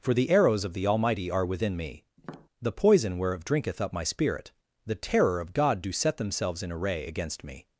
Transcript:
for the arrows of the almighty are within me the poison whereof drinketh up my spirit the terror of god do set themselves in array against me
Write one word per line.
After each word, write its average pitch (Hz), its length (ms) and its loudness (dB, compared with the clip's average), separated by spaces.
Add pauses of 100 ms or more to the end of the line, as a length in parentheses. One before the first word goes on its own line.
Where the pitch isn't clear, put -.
for 123 140 0
the 127 160 2
arrows 135 340 4
of 92 80 -4
the 92 140 -2
almighty 107 440 2
are 92 140 2
within 92 320 -2
me 78 280 -8 (580)
the 117 100 -2
poison 131 460 4
whereof 92 260 -2
drinketh 135 380 -2
up 98 120 -4
my 85 120 -4
spirit - 480 -2 (340)
the 110 80 -2
terror 101 460 2
of 85 120 -8
god 135 280 2
do 95 100 -4
set - 280 -2
themselves 95 440 -4
in 87 80 -6
array 85 360 -2
against 82 360 -6
me 71 240 -14 (120)